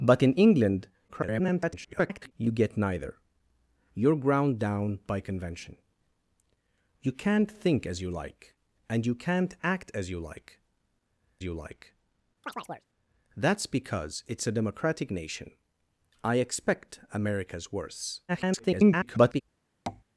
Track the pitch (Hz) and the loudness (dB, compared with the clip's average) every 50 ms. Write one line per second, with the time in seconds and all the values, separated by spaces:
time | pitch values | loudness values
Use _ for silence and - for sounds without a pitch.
0 | 127 117 123 - 135 131 135 175 202 226 208 139 110 98 98 95 - - _ _ | 6 6 6 8 6 4 6 8 8 8 8 8 6 4 4 2 -2 -8 _ _
1 | _ _ - - - - 107 - 185 180 180 175 175 170 - - - _ - - | _ _ -8 -6 -4 -2 0 0 2 2 2 0 0 -4 -4 -6 -16 _ -2 -2
2 | 175 - 196 - - - _ - 113 117 113 113 110 104 - 104 104 98 92 87 | -2 -2 -2 -14 -14 -20 _ -2 -2 0 2 2 2 2 2 0 0 0 -2 -4
3 | 67 65 - _ _ _ _ _ _ _ _ _ _ _ _ _ _ _ _ 95 | -6 -8 -12 _ _ _ _ _ _ _ _ _ _ _ _ _ _ _ _ 0
4 | 110 139 160 147 131 139 143 139 143 143 127 107 107 104 104 101 104 104 101 98 | 2 2 2 2 2 2 2 4 2 2 0 0 0 0 0 0 0 -2 -4 -6
5 | _ - 101 98 - - 98 92 90 85 85 - - - - _ _ _ _ _ | _ -4 -4 -4 -4 -6 -6 -6 -6 -8 -10 -10 -14 -16 -18 _ _ _ _ _
6 | _ _ _ _ _ _ _ _ _ _ _ _ _ _ _ _ _ _ _ _ | _ _ _ _ _ _ _ _ _ _ _ _ _ _ _ _ _ _ _ _
7 | - 135 131 - - 202 208 214 214 208 - - - 180 151 107 - - 90 87 | -6 -6 -6 -2 0 2 2 2 2 0 -2 0 2 2 2 2 0 -4 -6 -6
8 | 92 90 87 80 73 73 - _ - - _ _ _ _ _ _ _ - 113 117 | -6 -6 -6 -6 -8 -10 -14 _ -20 -20 _ _ _ _ _ _ _ -2 -2 0
9 | 110 120 123 120 - 175 175 180 185 180 - _ - 170 190 185 - - - 110 | 0 0 -2 -2 -2 -2 0 0 0 -2 -4 _ -4 -4 -4 -4 -8 -10 -8 -8
10 | 95 90 90 85 82 76 - - _ - - _ _ _ _ _ _ _ _ _ | -6 -6 -8 -10 -10 -12 -14 -16 _ -20 -20 _ _ _ _ _ _ _ _ _
11 | _ _ _ _ _ _ _ _ 92 90 85 82 76 - - _ - - _ _ | _ _ _ _ _ _ _ _ -8 -8 -8 -8 -10 -14 -16 _ -20 -20 _ _
12 | _ _ _ _ _ _ _ _ _ 277 - - - - 156 - _ _ _ _ | _ _ _ _ _ _ _ _ _ -12 -12 -12 -12 -12 -14 -14 _ _ _ _
13 | _ _ _ _ _ _ _ - 104 156 202 202 - - - 135 - - 113 92 | _ _ _ _ _ _ _ -2 0 0 0 0 -4 -4 -4 -6 -4 -4 -6 -6
14 | 78 78 - - - - 117 - - 120 107 117 110 104 98 - - 160 156 - | -6 -6 -10 -12 -10 -10 -10 -4 -4 -2 -2 0 -2 -2 -4 -2 -2 -2 -2 -2
15 | 156 - 101 87 80 76 - - - - _ _ _ _ _ _ _ _ _ _ | -6 -6 -6 -6 -6 -8 -12 -12 -14 -16 _ _ _ _ _ _ _ _ _ _
16 | _ _ _ _ - 113 117 127 120 - - - - - 185 - - _ - - | _ _ _ _ -2 0 2 2 0 0 -4 -4 -2 -2 -2 -2 -4 _ -20 -20
17 | - _ - 110 104 104 101 98 92 - - 85 85 - - 98 78 - - - | -18 _ -4 -2 -2 0 -2 -2 -4 -6 -10 -12 -10 -8 -8 -8 -8 -8 -12 -12
18 | - - - - _ - 180 - - 185 190 - - 190 185 190 202 208 175 175 | -12 -12 -12 -12 _ -6 -6 -2 0 -2 -2 0 0 -2 4 6 6 6 6 4
19 | - - - 117 123 123 - - _ _ _ _ _ _ _ _ _ - - - | -2 -2 4 4 4 4 4 -4 _ _ _ _ _ _ _ _ _ -12 -12 -12
20 | _ _ _ | _ _ _